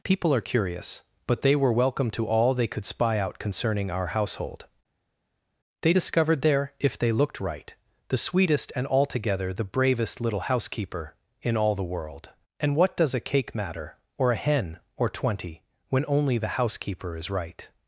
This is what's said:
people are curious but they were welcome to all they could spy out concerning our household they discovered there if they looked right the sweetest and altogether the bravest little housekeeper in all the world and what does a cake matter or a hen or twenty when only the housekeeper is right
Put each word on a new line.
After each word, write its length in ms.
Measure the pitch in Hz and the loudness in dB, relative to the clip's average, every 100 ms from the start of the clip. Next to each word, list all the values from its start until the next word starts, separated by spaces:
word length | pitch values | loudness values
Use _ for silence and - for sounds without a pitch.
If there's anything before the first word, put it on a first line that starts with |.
people 300 | - 190 170 | 0 0 2
are 80 | 131 | 2
curious 640 | - 120 95 87 - - _ _ - | 2 0 0 -2 -4 -6 _ _ -2
but 160 | 120 | 2
they 120 | 135 | 4
were 160 | 143 135 | 4 4
welcome 400 | 117 131 - 123 | 4 2 2 -2
to 140 | - | -2
all 280 | 107 110 120 | 0 2 4
they 140 | 123 113 | 2 0
could 180 | - | -2
spy 320 | - - 117 110 | -4 0 0 2
out 220 | 95 - | -2 -2
concerning 500 | 107 - 113 104 98 | -2 0 0 0 -2
our 180 | 90 87 | -2 -2
household 600 | 110 104 - 73 - - _ _ _ _ _ _ _ _ _ _ _ | 0 -2 -2 -6 -8 -18 _ _ _ _ _ _ _ _ _ _ _
they 120 | 160 | 2
discovered 520 | 175 - - 156 156 | 4 4 2 2 2
there 320 | 156 139 143 _ | 2 2 -2 _
if 180 | 135 - | -2 0
they 140 | 120 | 0
looked 280 | 113 143 - | 2 0 -2
right 340 | 95 76 - - _ _ _ | -6 -6 -12 -20 _ _ _
the 80 | 127 | 0
sweetest 540 | - 180 185 147 - 139 | 2 2 2 2 0 -4
and 100 | 135 | 0
altogether 680 | 135 143 120 107 95 95 | 0 2 -2 -2 -2 -2
the 100 | 95 | -4
bravest 560 | 104 131 131 120 113 - | -4 0 2 2 0 -2
little 200 | 117 101 | -2 -2
housekeeper 760 | - 127 - - 98 87 78 _ _ _ | 0 -2 -2 -4 -6 -6 -8 _ _ _
in 140 | 117 113 | -2 0
all 200 | 107 98 | 0 0
the 80 | |
world 460 | 90 90 78 73 - _ _ _ | -4 -4 -6 -12 -18 _ _ _
and 160 | 147 143 | -2 2
what 200 | 185 - | 2 2
does 180 | 151 | 0
a 60 | 127 | 0
cake 340 | - 139 123 | 0 -2 0
matter 420 | 113 92 82 76 - _ - | -6 -6 -8 -10 -14 _ -2
or 140 | 127 | 0
a 40 | 113 | 2
hen 440 | 151 147 87 82 _ - | 0 0 -2 -8 _ -4
or 120 | 117 | -4
twenty 540 | - 127 98 87 80 _ _ _ | 0 -2 -2 -6 -12 _ _ _
when 160 | 135 147 | -2 2
only 320 | 147 143 120 | 0 2 0
the 200 | 104 - | -2 0
housekeeper 580 | 120 - - 92 90 82 | 0 -2 -4 -6 -6 -6
is 140 | 80 | -2
right 380 | 95 85 - - _ | -2 -4 -12 -20 _